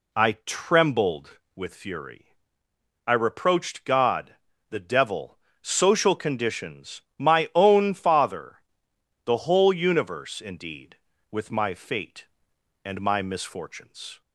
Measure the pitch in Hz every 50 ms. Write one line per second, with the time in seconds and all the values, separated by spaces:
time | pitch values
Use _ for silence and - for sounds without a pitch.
0 | _ _ _ 110 110 113 107 _ _ - - - - - 175 165 165 151 123 113
1 | 104 90 80 71 71 - - _ _ _ _ 92 92 87 - - - 101 90 80
2 | 69 65 57 50 _ _ _ _ _ _ _ _ _ _ _ _ _ _ _ _
3 | _ - 120 117 113 110 - - - 185 180 175 - - - - _ - 131 131
4 | 131 117 92 80 76 _ _ _ _ _ _ _ _ _ 110 104 90 90 120 127
5 | 135 107 98 80 65 - _ _ _ _ _ _ _ - - - 180 190 214 -
6 | - 202 170 - - 156 139 117 117 113 - - 95 82 73 71 69 - - -
7 | _ _ _ - 135 156 160 160 156 - _ 170 190 208 208 202 202 202 185 -
8 | - 180 160 151 131 107 95 82 67 62 - _ _ _ _ _ _ _ _ _
9 | _ _ _ _ _ 120 120 117 117 143 180 190 196 196 190 170 170 185 175 156
10 | 117 90 87 73 67 - - - 107 104 90 78 85 82 76 69 65 _ - _
11 | _ _ _ _ _ _ - 107 107 - 117 110 107 101 87 - - - 131 107
12 | 82 _ _ - - _ _ _ _ _ _ _ _ _ _ _ _ 98 95 95
13 | 98 101 101 101 95 95 95 90 - - - - 78 - - - - _ _ -
14 | - - - _ _ _